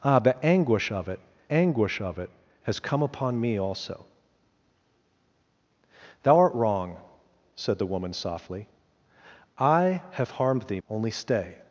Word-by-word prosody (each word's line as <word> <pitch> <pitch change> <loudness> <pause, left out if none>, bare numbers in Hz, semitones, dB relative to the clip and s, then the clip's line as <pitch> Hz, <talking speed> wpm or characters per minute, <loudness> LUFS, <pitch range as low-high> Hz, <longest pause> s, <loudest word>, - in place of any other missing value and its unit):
Ah, 140 -2 +6
the 130 +2 +2
anguish 160 - +4
of 95 -2 -5
it 95 +1 -7 0.3
anguish 150 - +2
of 90 -2 -6
it 90 - -8 0.3
has - - -3
come 140 +1 -1
upon 130 -4 -2
me 115 -3 0
also!" 95 0 -6 2.2
"Thou 145 +3 +7
art 180 -4 +6
wrong," 100 -6 -1 0.6
said - - -2
the - - -1
woman 90 -1 -5
softly. 90 +3 -8 0.9
"I 180 +3 +4
have 125 -8 -3
harmed 130 -2 0
thee. 100 -2 -6
Only 110 +1 -3
stay!" 110 - -3
115 Hz, 135 wpm, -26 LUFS, 95-140 Hz, 2.2 s, Thou